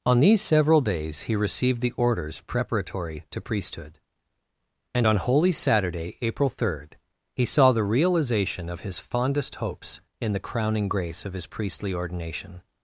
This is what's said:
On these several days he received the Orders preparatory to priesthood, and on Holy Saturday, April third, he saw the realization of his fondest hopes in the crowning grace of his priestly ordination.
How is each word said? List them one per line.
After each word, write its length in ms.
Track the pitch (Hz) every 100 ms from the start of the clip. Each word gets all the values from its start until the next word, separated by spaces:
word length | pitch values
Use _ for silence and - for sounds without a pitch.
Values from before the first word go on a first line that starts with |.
On 160 | - 123
these 220 | 165 214
several 400 | - 156 151 160
days 420 | 117 85 78 78
he 120 | -
received 460 | 107 104 - 127 120
the 120 | 123
Orders 480 | - 120 101 78 -
preparatory 840 | - 123 - 110 - 98 85 78 -
to 100 | 110
priesthood, 600 | - 107 - - 76 - _ _ _ _ _ _ _ _ _
and 120 | 123 110
on 120 | 104
Holy 340 | - 139 180
Saturday, 640 | 160 - 110 92 85 85 -
April 260 | 117 - 139
third, 480 | - 110 76 76 - _ _ _ -
he 80 |
saw 300 | 123 - 131
the 100 | 113
realization 840 | 101 117 180 175 127 110 95 - 85
of 100 | 87
his 180 | 98 -
fondest 580 | - 120 131 143 135 -
hopes 440 | 107 78 - - _ _
in 100 | 110
the 80 | 98
crowning 480 | - 120 110 110 101
grace 380 | 101 85 80 98
of 80 |
his 120 | 92 -
priestly 480 | - 104 - 101
ordination. 680 | 90 87 87 82 - 90 90 _ _